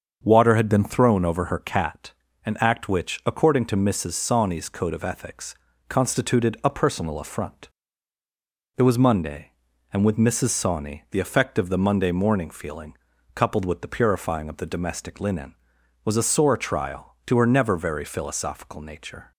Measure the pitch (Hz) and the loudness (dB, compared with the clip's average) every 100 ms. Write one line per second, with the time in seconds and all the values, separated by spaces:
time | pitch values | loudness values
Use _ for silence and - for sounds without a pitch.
0 | _ _ 104 113 117 113 110 104 101 - | _ _ 4 6 6 4 4 2 2 2
1 | 123 101 87 85 85 85 - 101 78 - | 4 4 0 -2 -4 -4 -2 -2 -2 -6
2 | - _ _ _ - 107 113 117 - 92 | -20 _ _ _ -8 0 0 0 0 -2
3 | - - - - 160 143 113 101 101 95 | -2 -4 -4 2 2 4 0 0 0 0
4 | 87 - - 120 101 82 - - 90 80 | -6 -6 0 0 0 -2 -8 -6 -4 -4
5 | 92 92 - - - - _ _ _ 131 | -6 -8 -12 -14 -18 -18 _ _ _ 0
6 | 131 - - 123 117 110 143 - 151 - | 0 -2 0 0 0 0 -4 0 -2 -2
7 | 82 73 - - 95 _ - _ _ _ | -6 -8 -8 -8 -8 _ -20 _ _ _
8 | _ _ _ _ _ _ _ - 127 117 | _ _ _ _ _ _ _ 2 2 4
9 | 131 104 78 73 - _ _ _ _ 101 | 4 2 -2 -10 -16 _ _ _ _ 2
10 | 107 107 113 - 120 - 98 82 73 73 | 2 4 2 2 -2 0 -2 -2 -6 -14
11 | _ 98 90 139 127 - 90 92 98 101 | _ -6 0 0 2 -2 0 2 2 2
12 | 92 90 104 104 82 - 73 78 78 - | 2 2 2 0 -2 -12 -12 -12 -14 -18
13 | _ _ _ - 117 107 92 85 - - | _ _ _ -2 0 0 -2 -4 -8 0
14 | 117 92 - 80 76 73 82 87 87 - | 0 0 -2 -6 -6 -10 -8 -6 -6 -8
15 | - - 98 90 67 _ _ _ _ _ | -14 -6 -4 -4 -8 _ _ _ _ _
16 | - 107 113 - 147 113 - 78 69 69 | -2 0 0 2 2 2 -2 -4 -4 -10
17 | - _ - 120 120 135 113 90 85 76 | -16 _ 0 4 6 4 2 0 -2 -4
18 | 73 - 71 - 73 69 - - 78 76 | -6 -8 -6 -6 -8 -10 -16 -16 -14 -14
19 | - 92 - | -16 -18 -20